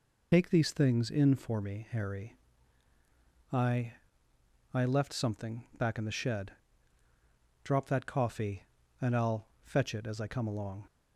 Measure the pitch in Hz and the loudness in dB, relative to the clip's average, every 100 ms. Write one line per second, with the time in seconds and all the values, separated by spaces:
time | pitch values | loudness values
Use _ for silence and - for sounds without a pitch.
0 | _ _ _ 175 175 170 147 - 139 117 | _ _ _ 4 6 2 2 2 4 4
1 | 113 151 139 131 - 110 101 101 110 117 | 2 4 4 4 0 -4 -4 -8 -6 -4
2 | 98 98 113 - _ _ _ _ _ _ | -4 -6 -12 -18 _ _ _ _ _ _
3 | _ _ _ _ _ 131 123 123 117 - | _ _ _ _ _ 0 0 0 -4 -12
4 | _ _ _ _ _ _ _ 127 127 135 | _ _ _ _ _ _ _ -2 2 2
5 | 139 - 123 104 113 113 - - 117 110 | 0 -2 -2 -2 -8 -8 -12 -4 -2 -2
6 | 110 - 135 107 98 - _ _ _ _ | -4 -2 -2 -4 -6 -14 _ _ _ _
7 | _ _ _ _ _ _ - 139 - 131 | _ _ _ _ _ _ 0 0 2 -4
8 | - 143 117 - 107 98 _ _ _ _ | -2 0 0 0 -4 -6 _ _ _ _
9 | 127 120 117 110 - _ - 143 127 107 | 0 2 2 -2 -6 _ -2 0 0 -4
10 | 113 107 104 131 113 104 101 98 104 _ | -6 -6 -6 -4 -2 -4 -6 -8 -16 _
11 | _ | _